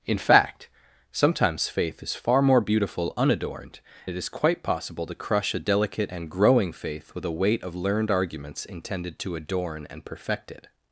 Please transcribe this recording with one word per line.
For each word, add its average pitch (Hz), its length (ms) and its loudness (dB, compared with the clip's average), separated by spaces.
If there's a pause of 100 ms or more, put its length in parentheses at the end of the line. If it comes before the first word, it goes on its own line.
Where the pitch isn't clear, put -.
In 110 120 0
fact, - 520 4 (420)
sometimes 104 580 2
faith 85 320 -2
is - 140 -8
far 131 260 2
more 135 200 6
beautiful 101 540 0
unadorned, 101 640 -2 (260)
it 90 120 -6
is 87 120 -6
quite - 340 0
possible 82 440 -4
to 87 80 -8
crush - 400 -2
a 95 40 -2
delicate 101 520 0
and 85 200 -6
growing 101 420 4
faith 78 420 -8
with 85 100 -6
a 85 60 0
weight 95 320 2
of 87 120 -8
learned 101 360 0
arguments 82 540 -2
intended 87 540 -8
to 90 160 -4
adorn 80 540 -4
and 78 160 -12
perfect - 460 -6
it. - 160 -14 (240)